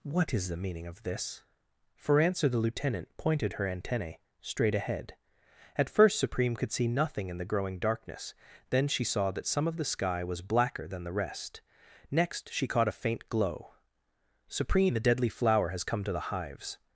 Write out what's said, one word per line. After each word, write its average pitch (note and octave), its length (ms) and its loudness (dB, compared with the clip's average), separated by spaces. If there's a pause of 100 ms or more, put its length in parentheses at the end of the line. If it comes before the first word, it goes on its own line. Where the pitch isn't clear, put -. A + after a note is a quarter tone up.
"What D#3+ 300 0
is F#2 140 0
the E2+ 100 -4
meaning F2 300 -6
of E2+ 160 -12
this?" - 400 -6 (520)
For D3 240 2
answer E3 300 2
the A#2+ 80 2
lieutenant A2+ 600 -2
pointed D#3 360 0
her G2 140 -2
antennae F#2 520 -4 (220)
straight A2 320 0
ahead. G2+ 400 -4 (640)
At C#3 160 0
first G#3+ 260 8
Supreme B2 380 0
could A#2 160 -2
see A#2+ 160 0
nothing A#2+ 420 -2
in F2 80 -6
the F2+ 80 -4
growing G2 320 0
darkness; - 560 -4 (380)
then C3+ 160 2
she - 160 -2
saw G2 260 0
that G2 160 -6
some D3+ 220 0
of E3 100 -2
the D#3+ 80 -2
sky F2+ 380 -2
was F2+ 180 -4
blacker A2 460 0
than F#2 160 -6
the F2 100 -6
rest. - 480 -6 (480)
Next - 420 -2
she - 160 0
caught A2+ 200 2
a G#2 100 -2
faint - 320 -4
glow. G2 440 -2 (760)
"Supreme, F#3+ 480 2
the A2+ 120 2
deadly B2 220 4
flower A2 400 4
has F2+ 140 -4
come G#2 220 -2
to G2 80 -2
the E2 200 -4
hives!" D#2+ 460 -8 (160)